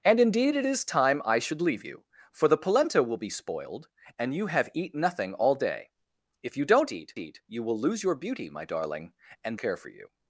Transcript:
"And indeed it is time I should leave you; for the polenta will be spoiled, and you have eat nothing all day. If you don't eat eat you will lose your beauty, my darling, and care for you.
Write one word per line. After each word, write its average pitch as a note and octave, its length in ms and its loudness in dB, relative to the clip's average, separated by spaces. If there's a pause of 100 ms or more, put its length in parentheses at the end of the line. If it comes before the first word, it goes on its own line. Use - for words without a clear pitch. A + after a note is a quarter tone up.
"And A3 160 6
indeed A#3+ 360 4
it C4+ 100 0
is C4+ 180 -2
time C#3 420 2
I A2+ 120 4
should D3+ 240 -4
leave D#3 240 -2
you; C#2+ 200 -14 (260)
for - 160 2
the D3+ 100 6
polenta G#3 460 2
will A2+ 140 -2
be G2+ 120 -8
spoiled, E2 580 -8 (300)
and B2+ 160 -2
you G3 140 -4
have D#3 260 0
eat E3 220 -6
nothing D3 400 -2
all B2+ 180 4
day. G#2+ 380 -4 (500)
If - 160 -8
you C#3 80 -4
don't C4+ 260 4
eat G#2+ 260 -12
eat E2+ 300 -12
you A#2 160 -8
will A2+ 160 -2
lose G3+ 240 -2
your F3+ 120 0
beauty, C#3 340 -8
my D2+ 160 -10
darling, D#2+ 480 -6 (320)
and A2+ 120 -6
care G#2 240 -4
for - 120 -18
you. - 200 -20 (200)